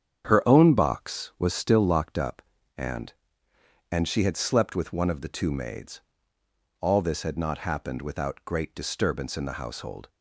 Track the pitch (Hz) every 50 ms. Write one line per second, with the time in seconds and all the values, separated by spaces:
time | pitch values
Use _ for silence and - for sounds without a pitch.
0 | _ _ _ _ - - 110 104 - - 131 151 165 170 139 104 80 67 58 -
1 | _ - - - - - _ _ 87 90 - - - - 113 110 104 90 85 78
2 | 76 - _ 87 71 62 - - _ _ _ _ _ _ _ - 65 64 64 58
3 | 57 - _ _ _ _ _ _ _ _ _ _ _ _ _ _ _ _ 87 85
4 | 85 - - 110 98 95 85 - - - - 117 107 - - 92 82 - - 85
5 | 87 90 82 69 65 76 - - 101 82 71 67 60 58 52 - - - - -
6 | _ _ _ _ _ _ _ _ _ _ _ _ _ _ _ _ - 87 98 101
7 | 87 82 76 - - 82 71 85 82 78 76 - - 90 78 73 _ 67 64 64
8 | 69 73 71 - 71 69 69 - _ - 87 82 80 - _ - 73 - - -
9 | 107 87 71 - 67 65 - 82 71 67 60 - 65 58 - - - 57 50 50
10 | - _ _ _